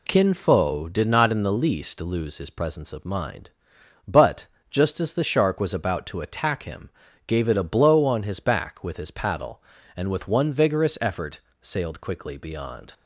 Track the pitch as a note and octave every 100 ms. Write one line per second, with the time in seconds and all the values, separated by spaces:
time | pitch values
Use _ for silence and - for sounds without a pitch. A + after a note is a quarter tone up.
0 | - F#3+ G3 F#3 - A#2 D2+ D2 E2 G2+
1 | A2 A#2 A2+ A2 G2+ G#2+ D#3 E2+ - -
2 | E2+ F2+ D#2 - D#2+ - E2 D#2+ D2+ -
3 | F2+ G2 D2 - - _ _ _ - _
4 | - C#3 B2 - - _ _ - C#3 -
5 | E3 - D#3 C3 F#2+ - F#2+ F2+ F#2 F2
6 | - F2+ D#2 - D#3 D3 - - - _
7 | _ _ - A#2 A#2 G2+ E2 A2+ D3 D#3
8 | C#3 A#2 G2+ F#2+ - A2 - - F2+ -
9 | F2 - G#2+ D#2+ A#1+ - _ - _ -
10 | F#2+ F#2+ - A2+ D3+ C3+ D#3 D3+ D#3 -
11 | A2+ F#2 D#2 - _ _ - G2 E2 D#2
12 | - F2 - C#2 E2 D#2 C#2 B1 - -